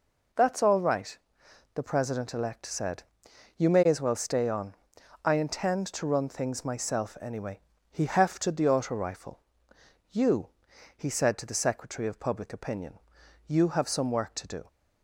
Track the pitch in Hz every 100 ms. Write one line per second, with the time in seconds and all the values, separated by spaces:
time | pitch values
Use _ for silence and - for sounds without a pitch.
0 | _ _ _ - 254 - 214 196 175 110
1 | 104 - _ _ - - _ - - 143
2 | 131 127 120 120 117 110 - - 101 87
3 | _ _ - - - _ 165 180 170 143
4 | 131 117 - 127 120 107 98 - _ -
5 | - - 160 151 151 - 190 185 190 -
6 | 151 143 135 - 131 123 131 123 - 120
7 | 107 - 120 113 101 98 _ _ _ -
8 | 151 185 190 - 185 160 147 135 123 113
9 | 90 92 - - _ _ _ _ - _
10 | _ 208 254 127 - _ _ - - _
11 | 147 - 123 104 117 110 131 - - -
12 | 110 101 - 107 98 - - 104 85 -
13 | _ _ - _ - 151 170 160 143 -
14 | 127 117 107 - - 90 - _ _ _